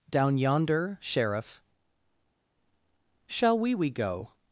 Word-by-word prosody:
"Down 140 -2 +2
yonder, 160 +7 +1
sheriff. 110 - -3 1.7
Shall 230 -1 +3
we 240 +3 +1
we 170 -10 0
go?" 95 -8 -5
145 Hz, 95 wpm, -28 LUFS, 130-190 Hz, 1.7 s, Shall